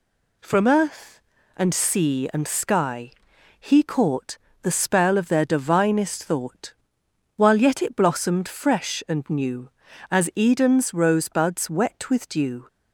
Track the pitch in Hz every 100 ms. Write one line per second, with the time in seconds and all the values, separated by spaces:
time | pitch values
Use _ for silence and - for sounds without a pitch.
0 | _ _ _ _ - 202 220 294 302 -
1 | - _ _ _ _ - 185 - - 208
2 | 156 135 131 151 147 - - 196 139 120
3 | 120 _ _ _ _ _ - 285 - -
4 | 185 131 - - _ _ 185 - - 196
5 | 180 196 180 165 - 156 135 175 208 208
6 | 196 - - 151 127 _ - _ _ _
7 | _ _ _ - 214 214 269 262 - 240
8 | 185 - - 180 180 - 285 214 - -
9 | - 156 - 147 135 123 123 _ _ -
10 | - 185 175 - 226 247 262 262 - 170
11 | 165 160 - 165 165 175 - 160 233 _
12 | - 247 - 160 139 123 127 _ _